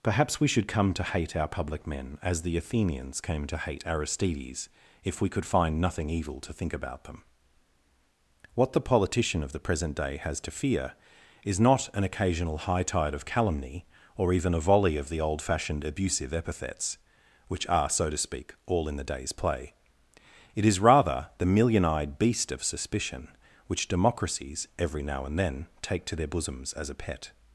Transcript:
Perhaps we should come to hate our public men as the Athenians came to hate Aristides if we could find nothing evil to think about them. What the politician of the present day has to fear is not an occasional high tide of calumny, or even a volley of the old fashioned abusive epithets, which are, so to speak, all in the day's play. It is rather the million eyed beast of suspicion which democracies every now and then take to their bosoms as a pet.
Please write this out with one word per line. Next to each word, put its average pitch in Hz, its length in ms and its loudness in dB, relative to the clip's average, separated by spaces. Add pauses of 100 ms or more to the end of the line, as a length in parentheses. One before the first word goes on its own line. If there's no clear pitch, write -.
Perhaps 120 360 2
we 151 80 4
should 117 200 2
come 98 280 4
to - 80 -2
hate - 320 -2
our 78 120 2
public 78 380 -6
men 69 380 -8
as 90 180 0
the 85 160 0
Athenians 80 640 -2
came 76 240 -2
to 78 120 -4
hate 71 280 -6
Aristides 76 800 -2 (360)
if - 180 -2
we 98 80 2
could 92 160 -2
find 80 340 4
nothing 82 300 0
evil 73 300 -4
to - 140 -12
think - 200 -4
about 65 300 -8
them. - 200 -16 (1300)
What 127 180 2
the - 80 2
politician 110 600 2
of 69 80 -6
the 78 80 -6
present 80 360 0
day 71 220 -4
has 73 240 -4
to - 100 -10
fear 82 420 -2 (500)
is 95 160 0
not 127 340 6
an 101 100 2
occasional 87 540 0
high 90 260 0
tide 78 300 0
of 71 120 -8
calumny, 80 600 -2 (320)
or 90 160 4
even 87 200 2
a 85 60 2
volley 92 380 6
of 71 120 -4
the 80 120 -2
old 78 200 -2
fashioned 76 420 -2
abusive 76 500 -2
epithets, - 640 -6 (500)
which - 200 -4
are, 78 220 2
so 80 200 0
to 76 80 -4
speak, - 380 -8 (100)
all 82 220 0
in 73 100 -4
the 69 60 -8
day's 65 300 -6
play. 69 420 -4 (800)
It 104 100 0
is 101 160 6
rather 98 480 6 (100)
the 90 80 0
million 107 380 6
eyed 76 340 0
beast 113 340 0
of 64 120 -8
suspicion - 640 -6 (380)
which - 220 -4
democracies 90 800 0 (120)
every 76 240 -2
now 69 220 -4
and 73 140 -4
then 80 300 -2 (120)
take 92 260 -4
to - 100 -6
their 80 100 -2
bosoms 69 460 -6
as 73 160 -8
a 71 60 -10
pet. - 380 -12 (220)